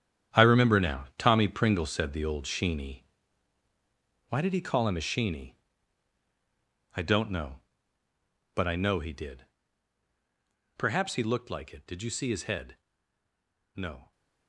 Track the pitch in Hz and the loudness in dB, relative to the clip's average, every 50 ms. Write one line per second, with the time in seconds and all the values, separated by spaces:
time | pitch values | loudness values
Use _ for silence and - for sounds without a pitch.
0 | _ _ _ _ _ _ - 113 113 117 120 123 123 117 107 101 92 80 69 67 | _ _ _ _ _ _ 6 8 8 10 8 6 6 6 6 4 4 2 -2 -6
1 | 69 - _ - - 123 113 110 107 98 - - 120 110 104 90 78 - - - | -10 -12 _ 0 4 4 6 6 4 2 0 0 2 2 2 2 0 -4 -2 -4
2 | 82 73 71 78 76 78 76 73 69 - - - 98 90 80 73 67 67 67 - | -4 -4 -4 -4 -4 -2 -4 -4 -6 -8 -6 -2 -2 -2 -2 -4 -6 -8 -12 -14
3 | _ _ _ _ _ _ _ _ _ _ _ _ _ _ _ _ _ _ _ _ | _ _ _ _ _ _ _ _ _ _ _ _ _ _ _ _ _ _ _ _
4 | _ _ _ _ _ _ 117 131 165 196 180 185 185 - - 127 117 107 92 82 | _ _ _ _ _ _ -4 -2 -2 -2 -2 -4 -4 0 0 2 2 2 0 -2
5 | 78 - - 123 117 101 80 69 65 65 _ _ _ _ _ _ _ _ _ _ | -4 -4 -2 -2 -2 -2 -4 -6 -10 -14 _ _ _ _ _ _ _ _ _ _
6 | _ _ _ _ _ _ _ _ _ _ _ _ _ _ _ _ _ _ _ 95 | _ _ _ _ _ _ _ _ _ _ _ _ _ _ _ _ _ _ _ -6
7 | 85 80 107 107 113 113 95 82 76 69 69 - _ _ _ _ _ _ _ _ | 0 2 2 2 2 -2 -4 -6 -6 -6 -10 -18 _ _ _ _ _ _ _ _
8 | _ _ _ _ _ _ _ _ _ _ _ - 90 87 85 90 95 101 98 85 | _ _ _ _ _ _ _ _ _ _ _ -2 -2 0 0 0 0 0 -2 -2
9 | 76 82 73 - 76 69 67 - - _ _ _ _ _ _ _ _ _ _ _ | -4 -8 -10 -10 -12 -12 -12 -16 -20 _ _ _ _ _ _ _ _ _ _ _
10 | _ _ _ _ _ _ _ _ _ _ _ _ _ _ _ - - 110 113 180 | _ _ _ _ _ _ _ _ _ _ _ _ _ _ _ -4 -2 -2 0 -2
11 | 196 - - - 113 110 123 117 - - 92 73 76 - - 73 _ - 90 87 | -4 -2 -4 -4 -2 -2 -2 -4 -4 -8 -10 -10 -10 -14 -18 -20 _ -14 -12 -10
12 | 107 117 - - 143 123 110 87 - - 104 80 64 69 - _ _ _ _ _ | -8 -8 -8 -6 -4 -4 -6 -6 -4 -6 -8 -8 -8 -14 -20 _ _ _ _ _
13 | _ _ _ _ _ _ _ _ _ _ _ _ _ _ _ 101 95 82 67 65 | _ _ _ _ _ _ _ _ _ _ _ _ _ _ _ -10 -10 -10 -10 -14
14 | - _ _ _ _ _ _ _ _ | -20 _ _ _ _ _ _ _ _